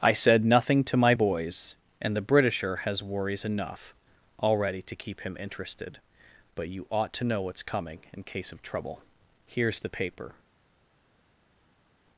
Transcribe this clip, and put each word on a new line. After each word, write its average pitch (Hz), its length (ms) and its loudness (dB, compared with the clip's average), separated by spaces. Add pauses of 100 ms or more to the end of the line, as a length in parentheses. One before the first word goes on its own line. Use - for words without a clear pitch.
I 113 100 6
said 113 300 6
nothing 123 420 6
to - 120 0
my 123 160 6
boys, 95 640 0 (260)
and 107 140 -2
the 104 60 0
Britisher 110 640 2
has 101 180 -4
worries 98 420 -4
enough 98 520 -6 (440)
already 101 420 0
to - 120 -10
keep - 280 -12
him 95 200 -6
interested, - 560 -10 (580)
but 85 140 -4
you 92 220 -8
ought 107 240 -2
to 123 100 -4
know 110 160 0
what's 92 220 -6
coming, 85 380 -6 (140)
in 98 80 -12
case - 300 -10
of 82 80 -18
trouble. 78 380 -8 (480)
Here's 117 320 0
the - 100 -4
paper. - 460 -8 (1800)